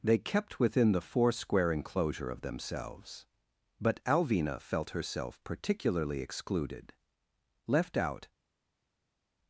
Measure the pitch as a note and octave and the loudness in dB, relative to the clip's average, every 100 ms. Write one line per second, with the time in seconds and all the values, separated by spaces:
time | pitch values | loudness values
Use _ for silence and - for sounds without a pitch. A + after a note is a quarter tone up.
0 | A2 A2+ - G3+ - - A#2+ B2+ A2+ F#2 | 4 4 4 -2 -2 0 2 6 4 4
1 | - A#2+ A#2+ A#2 - G2 F2 D#2 - F#2+ | 0 2 2 2 0 2 4 0 -2 0
2 | D#2 C#2+ C2 B1+ C#2 B1 - D2+ A1+ A1 | 0 -2 -6 -6 -6 -8 -8 -8 -8 -12
3 | - - - _ _ _ _ _ A2+ - | -16 -18 -20 _ _ _ _ _ -2 -2
4 | - D3 D3+ G2 D2 C2 - E2 D#2 E2+ | 0 0 2 2 2 -4 -2 -2 -2 -4
5 | D#2 - B1 - - E2+ - G3+ A#2+ F2 | -4 -6 -8 -10 -10 -6 -4 0 0 0
6 | D2+ C#2 C2 - - F#2 C#2 B1+ - _ | 0 -4 -6 -10 -4 -2 -2 -8 -14 _
7 | _ _ _ _ _ _ - C#3+ F3 - | _ _ _ _ _ _ 0 0 0 -2
8 | E2 A1+ - _ _ _ _ _ _ _ | -2 -4 -14 _ _ _ _ _ _ _
9 | _ _ _ _ | _ _ _ _